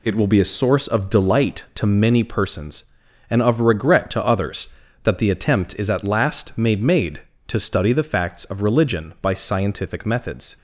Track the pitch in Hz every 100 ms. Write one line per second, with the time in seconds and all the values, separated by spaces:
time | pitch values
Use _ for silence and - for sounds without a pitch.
0 | 113 107 101 101 90 - 127 139 - 113
1 | 98 104 95 117 123 - - - 107 101
2 | 110 120 107 - 98 - 76 - - _
3 | _ _ _ 117 120 117 117 104 135 175
4 | - 113 - 110 76 - - - - _
5 | - 90 104 90 - 120 87 - 101 95
6 | 101 107 139 - - - 113 104 120 175
7 | 85 76 - _ - 110 - 95 95 139
8 | 151 95 87 - - 95 104 131 151 90
9 | 78 - 95 95 - 98 101 98 95 -
10 | 104 120 95 64 - -